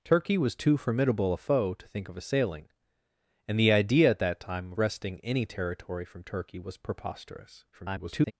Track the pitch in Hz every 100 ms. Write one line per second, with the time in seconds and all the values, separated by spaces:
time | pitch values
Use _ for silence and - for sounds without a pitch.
0 | - 170 - 196 127 - 147 147 - 117
1 | 135 110 95 87 - 139 98 92 - 107
2 | 98 90 - 135 113 78 80 _ _ _
3 | _ _ _ _ - 107 110 107 104 135
4 | 151 110 92 87 - 90 90 92 110 -
5 | 98 90 113 131 110 - 87 87 - 90
6 | 87 90 87 95 - 92 92 - - 98
7 | 98 - - - - - _ _ 95 95
8 | 87 - 151